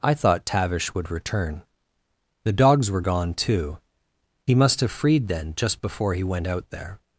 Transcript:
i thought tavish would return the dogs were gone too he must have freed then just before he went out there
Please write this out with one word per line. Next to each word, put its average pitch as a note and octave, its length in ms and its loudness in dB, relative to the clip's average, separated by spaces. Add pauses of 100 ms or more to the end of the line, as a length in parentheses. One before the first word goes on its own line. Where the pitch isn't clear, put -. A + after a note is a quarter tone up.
i D3 120 2
thought F2 320 2
tavish F2+ 480 -2
would F2 160 -4
return E2+ 500 -4 (800)
the G#2+ 100 0
dogs C3 360 6
were F#2+ 120 -2
gone F2 340 0
too D#2+ 460 -2 (680)
he B2+ 100 4
must C3 240 4
have B2 120 0
freed D3 360 2
then D#2+ 280 -4
just - 260 -4
before G2+ 320 -4
he F#2 100 -2
went F2+ 240 -2
out F2+ 220 -6
there F2+ 300 -12 (180)